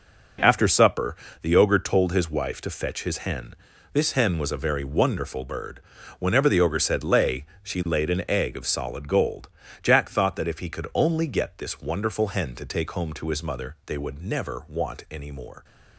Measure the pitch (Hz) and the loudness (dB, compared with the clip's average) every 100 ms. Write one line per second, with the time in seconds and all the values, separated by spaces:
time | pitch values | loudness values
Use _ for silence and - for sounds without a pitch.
0 | _ - - - 107 - 101 - 110 - | _ -20 -20 4 4 6 2 6 6 6
1 | 60 - - - 82 87 101 98 - 98 | -6 -8 -18 -8 4 6 8 4 4 2
2 | 92 90 82 76 67 64 98 - 69 - | 4 2 0 -2 -4 -6 -8 -6 -6 -4
3 | 87 - 95 71 57 - - - - 147 | -6 -4 -4 -6 -8 -18 -20 -20 -2 0
4 | 156 139 110 82 71 71 76 71 69 78 | 0 2 2 2 -2 -2 -2 -2 0 2
5 | 131 92 67 69 64 65 53 - - - | 2 2 -4 -6 -6 -8 -8 -14 -20 -20
6 | - - 92 117 143 92 85 76 - 73 | -20 -4 2 4 4 4 4 2 0 -2
7 | 76 117 73 65 - - - 90 82 80 | 2 2 2 -2 -8 -18 -8 -4 -2 0
8 | 78 90 - 101 71 62 60 - 64 64 | 0 -2 0 -2 -2 -4 -4 -4 -4 -8
9 | 71 98 73 - - _ - - - 127 | 2 2 2 -4 -14 _ -20 -6 2 2
10 | - - 98 95 82 80 87 82 80 - | 2 2 2 0 -4 -4 -6 -8 -4 0
11 | 156 160 160 92 64 - - - 69 87 | 2 2 0 -2 -4 -8 -10 -8 -4 -2
12 | 110 107 107 98 76 62 71 87 82 90 | -2 -2 -2 0 -4 -6 -4 -4 -2 -4
13 | 82 78 80 76 80 65 65 - - 73 | -4 -4 -4 -4 -4 -6 -8 -12 -8 -4
14 | 71 69 90 139 65 60 - 78 71 60 | -4 -6 -6 -4 -4 -8 -8 -4 -4 -6
15 | - 76 71 69 57 50 - - - | -12 -12 -10 -10 -12 -16 -20 -20 -20